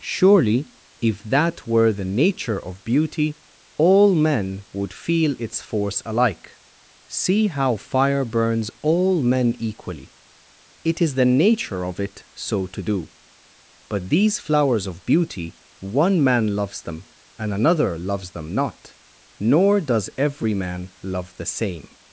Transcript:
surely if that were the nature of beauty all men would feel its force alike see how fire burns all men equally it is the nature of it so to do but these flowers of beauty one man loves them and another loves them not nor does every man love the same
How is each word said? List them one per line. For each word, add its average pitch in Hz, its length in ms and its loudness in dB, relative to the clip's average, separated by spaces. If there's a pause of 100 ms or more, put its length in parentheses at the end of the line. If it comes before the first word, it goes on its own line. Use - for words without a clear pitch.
surely 151 680 4 (280)
if 107 220 0
that 147 460 -2
were 113 260 4
the 95 180 -4
nature 120 460 0
of 92 260 -10
beauty 151 540 -2 (400)
all 196 380 6
men 107 580 0
would 98 180 -4
feel 160 460 -2
its - 240 -6
force 101 460 -4
alike 110 500 -2 (480)
see 208 440 0
how 139 260 0
fire 135 500 0
burns 113 460 0 (100)
all 180 400 2
men 123 380 2
equally 92 560 -8 (680)
it 165 200 0
is 151 100 0
the 127 160 4
nature 127 560 2
of 90 140 -6
it - 340 -6
so 98 320 -4
to 98 160 -8
do 90 280 -4 (800)
but 92 200 -4
these 202 300 2
flowers 135 480 0
of 87 180 -10
beauty 127 540 -2 (220)
one 147 420 2
man 117 320 2
loves 101 260 -6
them 82 260 -12 (300)
and 107 160 -4
another 113 440 0
loves 95 340 -6
them 80 240 -8
not - 400 -4 (420)
nor 185 440 2
does 117 360 -2
every 135 360 -2
man 90 400 -4 (100)
love 92 320 -6
the 85 100 -8
same 87 520 -6 (160)